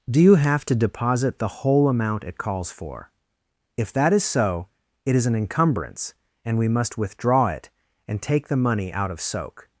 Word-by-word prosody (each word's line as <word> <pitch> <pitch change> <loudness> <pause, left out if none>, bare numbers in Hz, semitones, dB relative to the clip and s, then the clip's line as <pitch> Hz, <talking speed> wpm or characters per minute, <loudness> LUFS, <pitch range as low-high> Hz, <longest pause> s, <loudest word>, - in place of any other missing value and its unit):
Do 130 +6 +3
you 190 +4 +10
have 145 -3 +2
to 135 - +1
deposit 120 +3 0
the 110 -3 -6
whole 140 +1 +4
amount 110 -5 -1
it 90 - -12
calls 95 -5 -5
for? - - -13 0.7
If 110 -4 -4
that 140 +4 +3
is 205 -1 +4
so, 95 -4 0 0.4
it 130 -1 +2
is 125 -1 +2
an 115 - +1
encumbrance, 110 - -1 0.3
and 115 0 -2
we 115 0 +1
must 120 +1 -1
withdraw 120 +4 +1
it 75 -8 -9 0.4
and 105 0 -5
take 145 +5 -1
the 145 - -1
money 115 -7 0
out 95 +1 -3
of 80 -3 -10
soak. - - -6
120 Hz, 190 wpm, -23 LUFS, 105-135 Hz, 0.7 s, you